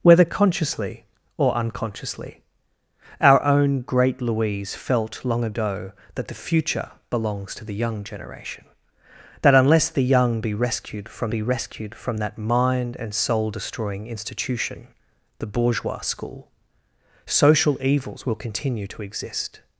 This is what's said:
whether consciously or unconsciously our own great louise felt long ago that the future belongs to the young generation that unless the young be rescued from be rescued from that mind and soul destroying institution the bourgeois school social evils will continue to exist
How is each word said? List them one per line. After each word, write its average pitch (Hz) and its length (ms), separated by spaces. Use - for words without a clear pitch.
whether 170 220
consciously 165 800
or 135 160
unconsciously - 880
our 139 240
own 143 380
great 127 380
louise 107 540
felt - 500
long 120 200
ago 104 480
that 123 120
the - 60
future - 560
belongs 107 420
to - 120
the 107 100
young 110 280
generation - 640
that 139 100
unless 135 360
the - 120
young 127 400
be 107 140
rescued 107 520
from 110 260
be 110 140
rescued 113 500
from 110 260
that 107 200
mind 123 600
and 110 180
soul 110 340
destroying 104 560
institution - 800
the 110 80
bourgeois 120 540
school - 500
social 147 560
evils 131 420
will 117 120
continue 113 500
to - 160
exist - 600